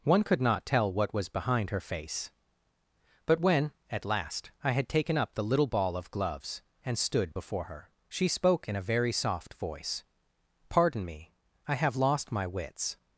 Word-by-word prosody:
One 175 +8 +6
could 185 -7 +2
not 115 -4 +3
tell 105 -2 +3
what 105 +2 0
was 100 -5 -2
behind 125 -6 0
her 100 - -1
face. 80 -3 -5 1.0
But 160 +1 +5
when, 150 -5 +4 0.2
at 105 -3 -4
last, 100 -6 -2
I 135 - +2
had 135 -1 0
taken 155 +1 +2
up 145 - 0
the 110 - -2
little 135 +7 +4
ball 95 -7 0
of 90 - -7
gloves - - -4 0.2
and - - -2
stood - - +1
before - - -5
her, - - -14 0.2
she 185 - +1
spoke 180 -2 +3
in 105 - -2
a 100 - -2
very 120 +5 +2
soft - - -1
voice: - - -5 0.6
"Pardon 165 - +3
me, 80 -1 -13 0.4
I - - +2
have - - +1
lost 135 +1 +2
my 100 -4 -1
wits. 90 -1 -4
115 Hz, 180 wpm, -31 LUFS, 100-150 Hz, 1.0 s, One